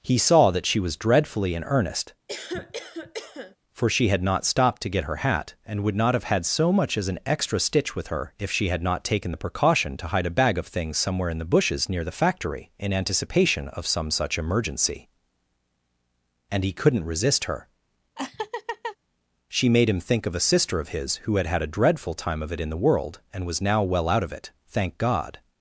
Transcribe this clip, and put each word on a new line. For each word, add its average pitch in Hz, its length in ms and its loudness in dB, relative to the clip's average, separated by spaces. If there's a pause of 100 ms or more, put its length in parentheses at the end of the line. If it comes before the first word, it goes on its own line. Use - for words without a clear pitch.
He 127 140 2
saw 139 340 8
that 87 140 0
she - 140 0
was 87 180 -2
dreadfully 113 560 2
in 82 100 -4
earnest, - 500 -2 (1600)
for 117 180 2
she 117 180 2
had 92 140 2
not 92 240 0
stopped - 360 2
to 107 80 -4
get 87 140 0
her 76 140 -4
hat 113 380 -2 (100)
and 101 180 -4
would 101 120 2
not 117 180 2
have 120 100 -2
had 92 220 0
so 170 260 2
much 185 240 2
as 95 120 -2
an 95 180 -2
extra - 340 0
stitch - 360 0
with 87 120 -6
her 69 300 -4
if 98 120 -4
she - 180 0
had 85 140 0
not 90 220 0
taken 98 280 -2
the 80 80 -4
precaution 90 600 0
to 85 100 -8
hide 90 180 0
a 85 100 -2
bag 120 220 4
of 82 100 -6
things 80 300 -4
somewhere 92 320 -2
in 80 80 -4
the 80 80 -4
bushes - 440 0
near 90 140 -2
the 82 80 -4
factory, 87 680 -2
in 98 140 -4
anticipation 95 800 0
of - 160 -10
some 78 240 -2
such - 280 -2
emergency. 82 680 -2 (1400)
And 95 120 0
he 95 100 0
couldn't 113 320 2
resist 85 400 -2
her. - 220 -6 (1800)
She - 200 0
made 117 220 6
him 95 100 0
think 117 260 -2
of 87 100 -2
a 87 40 -2
sister - 400 0
of 73 100 -8
his 69 260 -4
who 107 200 -2
had 90 120 2
had 85 140 0
a 78 60 -2
dreadful 107 460 2
time 78 280 -4
of 78 100 -6
it 82 80 -4
in 78 100 -2
the 80 80 -4
world 90 420 0 (140)
and 95 120 -6
was 85 140 -4
now 104 220 2
well 90 260 2
out 98 160 2
of 80 80 -8
it, - 200 -14 (160)
thank 95 300 -2
God! 92 420 -2 (200)